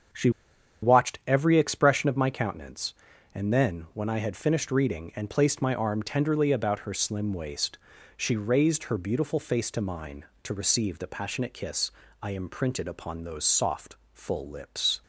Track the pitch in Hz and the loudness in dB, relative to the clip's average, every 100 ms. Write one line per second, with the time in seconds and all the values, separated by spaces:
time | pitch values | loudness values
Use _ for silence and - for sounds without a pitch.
0 | _ - 123 - _ _ _ _ 110 123 | _ 0 0 0 _ _ _ _ 6 6
1 | - - - 139 160 165 151 - 143 139 | 6 -8 0 2 6 4 4 4 4 6
2 | 151 131 131 - 110 82 69 65 - _ | 0 2 0 0 -4 -4 -12 -10 -12 _
3 | - - _ 101 101 123 123 85 82 - | -20 -20 _ -4 2 4 2 0 -10 -6
4 | 104 113 107 90 151 156 - 131 135 80 | -2 -2 -2 -2 0 0 2 0 2 -2
5 | 85 - 104 - 147 - 131 127 110 107 | -8 -8 -4 2 2 2 0 0 0 -2
6 | 104 143 147 151 147 131 107 104 - 95 | -2 0 0 2 2 2 2 -2 -4 -6
7 | - 104 104 92 78 71 - - - - | -4 -2 -2 -2 -6 -6 -6 -8 -20 -20
8 | - - - 110 104 127 156 156 - 110 | -20 -6 0 0 4 4 4 2 -2 -4
9 | 92 127 156 156 - 120 - - 95 85 | 0 0 0 -2 0 0 0 -4 -4 -4
10 | 76 71 - _ - 98 95 - 104 82 | -8 -12 -16 _ -8 -4 0 2 0 -4
11 | 90 - 101 - 123 - 90 - - - | -10 -6 -6 -4 -6 -6 -6 -4 -6 -8
12 | - _ 107 98 90 - 131 127 87 82 | -20 _ -6 -4 -6 -2 -2 -2 -8 -8
13 | 85 82 82 78 - - 110 73 - - | -10 -8 -8 -4 0 2 0 -2 -10 -20
14 | _ - - 85 69 71 - - - - | _ -16 -4 -4 -4 -12 -12 -4 -2 -2